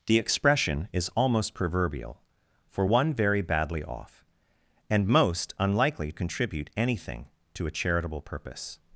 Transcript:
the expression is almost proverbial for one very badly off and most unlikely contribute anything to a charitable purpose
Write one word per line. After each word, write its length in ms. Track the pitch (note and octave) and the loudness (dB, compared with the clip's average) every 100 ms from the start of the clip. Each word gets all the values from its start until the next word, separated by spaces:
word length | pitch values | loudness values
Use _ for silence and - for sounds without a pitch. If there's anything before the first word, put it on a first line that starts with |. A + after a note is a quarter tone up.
| - | 4
the 100 | A2 | 2
expression 680 | - - C#3+ C#3+ - D2 F#2 | 4 0 2 2 0 -2 -2
is 180 | F2+ E2+ | -4 -2
almost 380 | - C3 A2+ G#2 | 0 2 2 -2
proverbial 680 | - F2 F2+ F2 C2+ A1+ A#1 _ _ _ _ _ | -4 -2 0 -2 -4 -10 -14 _ _ _ _ _
for 160 | - | -2
one 300 | F#2+ A#2 D#3 | 2 4 2
very 280 | B2 G#2 G#2 | 2 2 2
badly 420 | F2 D#2+ D2+ D#2+ | 0 0 0 -4
off 400 | D#2+ A#1 - _ _ _ _ _ _ _ _ | -6 -10 -12 _ _ _ _ _ _ _ _
and 180 | G#2 G2 | 2 4
most 460 | D3 A2+ E2+ - - | 4 4 0 -6 0
unlikely 520 | G2 G2+ B2 G2+ D2+ | 2 4 2 0 -8
contribute 580 | - F2 - B2 D#2 C#2+ | -4 -4 -2 -4 -4 -6
anything 520 | - B2 A2+ - A#1 B1+ _ _ | -2 -2 -2 -6 -12 -14 _ _
to 140 | - D#2+ | -6 -4
a 40 | |
charitable 500 | - F2+ F2 E2 D2+ | -2 0 0 0 -8
purpose 580 | - D2 - - - - _ | -8 -12 -10 -12 -14 -16 _